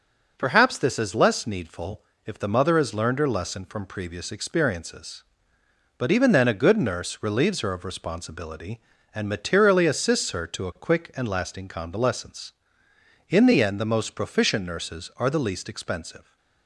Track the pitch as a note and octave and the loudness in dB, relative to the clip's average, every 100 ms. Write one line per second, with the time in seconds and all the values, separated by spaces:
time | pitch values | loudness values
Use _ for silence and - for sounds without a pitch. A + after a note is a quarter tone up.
0 | _ _ _ _ B2+ F3+ B3+ - C3+ - | _ _ _ _ 2 4 4 2 -2 0
1 | G#2+ A2 F#3+ - - F#2+ E2 - F2 A2 | -4 4 4 2 -6 -6 -8 -10 -10 -10
2 | _ _ - - G2+ A2+ C#3 E3 B2 G#2 | _ _ -14 -6 0 2 4 2 0 0
3 | A#2 C3 D3 G2+ F2 F#2+ F#2 G#2+ G2 - | 0 0 0 -2 -4 -8 -8 -10 -8 -8
4 | F2+ F2 - G#2+ - E3 C#3 F2 - - | -8 -8 -10 -10 -4 0 0 -2 -10 -16
5 | - - _ _ _ _ _ _ _ _ | -16 -18 _ _ _ _ _ _ _ _
6 | B2 A3 C4 D3+ B2 G2 D3+ A3 A#2+ F2+ | 0 4 6 6 6 6 4 4 2 -2
7 | F2+ - G#2+ G#2+ F#3 F3+ G#2 F#2 F#2+ - | -6 -6 -2 2 2 0 -4 -4 -8 -8
8 | E2+ E2+ - E2+ D#2+ D#2+ E2 A#2 _ _ | -8 -8 -10 -12 -12 -10 -10 -12 _ _
9 | _ G#2+ G#2 G#2 - F#3+ G#3 F#3 E3+ C3 | _ -8 -4 -4 2 4 6 6 4 2
10 | - A#3 - F2+ E2 - F#2 - - E3+ | 0 0 0 -6 -6 -6 -8 -6 0 0
11 | E3+ - A#2+ F#2 F2 - F#2 - E2 G2 | 0 -6 -4 -2 -4 -10 -12 -10 -8 0
12 | B2 - - - - _ _ _ _ _ | 0 0 -10 -16 -18 _ _ _ _ _
13 | _ _ _ F3 B3+ F#3 G#2 G2+ A2 A2+ | _ _ _ 4 6 6 2 0 0 0
14 | - - G2+ - A#3 A#2+ F2+ E2+ - E2 | -2 -6 -2 0 0 -2 -4 -8 -8 -12
15 | - - B2 D#3 A2 F2+ - - - F2+ | -14 -4 -2 0 -2 -4 -10 -12 -8 -8
16 | - - _ _ _ _ | -8 -18 _ _ _ _